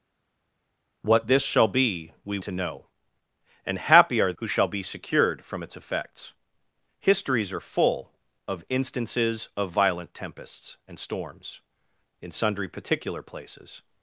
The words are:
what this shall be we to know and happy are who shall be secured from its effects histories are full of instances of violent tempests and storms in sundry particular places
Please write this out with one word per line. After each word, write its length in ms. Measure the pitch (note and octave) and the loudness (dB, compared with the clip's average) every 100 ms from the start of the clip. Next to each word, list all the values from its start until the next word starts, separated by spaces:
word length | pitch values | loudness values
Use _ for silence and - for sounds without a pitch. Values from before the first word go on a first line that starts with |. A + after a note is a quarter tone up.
| _ _ _ _ _ _ _ _ _ _ | _ _ _ _ _ _ _ _ _ _
what 220 | G#2 A2+ A2 | 4 4 6
this 160 | C3+ | 2
shall 240 | - C3 A2 | 4 4 4
be 460 | C3 B2+ F2 D#2 _ | 4 0 -2 -10 _
we 160 | G2+ G2+ | -6 -4
to 100 | G2 | -4
know 340 | F#2 F2 C#2+ - _ _ _ _ _ _ _ | -2 -4 -4 -16 _ _ _ _ _ _ _
and 140 | - F#2+ | -6 -6
happy 420 | - D#3+ E3 A#2 | 6 6 8 2
are 120 | F#2+ F2 | 2 0
who 100 | A2 | -4
shall 180 | - F#2+ | 0 0
be 160 | G2 | 0
secured 640 | F#2 F#2 - D3+ G#2 D#2 | -6 -10 -2 2 2 0
from 180 | - F#2 | -8 -8
its 140 | E2+ F2 | -8 -12
effects 580 | - F2+ - - - _ _ _ _ _ _ _ | -6 -6 -6 -16 -20 _ _ _ _ _ _ _
histories 540 | - G3 - B2 F#2+ | 0 0 0 -2 0
are 80 | F2+ | -6
full 500 | - - C#3+ D2 C2+ _ _ _ - | -4 2 2 2 -8 _ _ _ -8
of 160 | F#2 - | -8 -2
instances 840 | C3 C3 B2+ A2+ B2 A#2 A2+ - - | -4 -2 -4 -4 0 0 -2 -8 -4
of 140 | F#2+ | 0
violent 420 | F#2 G2 F2 E2+ | 2 2 2 -8
tempests 680 | - F#2 D#2+ C2+ - - - - | -10 -12 -10 -16 -14 -16 -20 -18
and 100 | F2 | -14
storms 640 | - G2+ D#2+ D#2+ - - _ _ _ _ _ _ | -8 -6 -8 -12 -18 -20 _ _ _ _ _ _
in 120 | F2+ | -12
sundry 360 | - A2 G2+ F#2+ | -2 -2 0 -6
particular 540 | - - D#3 - E2+ | -8 -4 -2 -2 -8
places 640 | - D#2+ C#2+ - F2 - _ _ | -8 -14 -14 -18 -18 -20 _ _